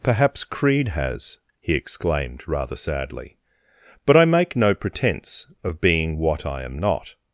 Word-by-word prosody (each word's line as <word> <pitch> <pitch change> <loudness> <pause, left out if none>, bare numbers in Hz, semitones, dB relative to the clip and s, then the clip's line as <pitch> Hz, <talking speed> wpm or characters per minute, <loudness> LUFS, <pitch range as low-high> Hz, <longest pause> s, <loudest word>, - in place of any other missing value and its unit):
"Perhaps 135 +3 +2
creed 140 -3 +1
has," 65 -7 -2 0.2
he - - -1
exclaimed 70 -7 -3
rather - - -4
sadly. 70 -3 -6 0.7
"But 140 - +8
I 165 - +10
make 170 0 +3
no 105 -4 +4
pretence - - -3 0.2
of 85 -3 -6
being 80 -4 +3
what 80 -1 -1
I 70 -2 -5
am 65 +2 -9
not. - - -2
85 Hz, 145 wpm, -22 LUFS, -, 0.7 s, I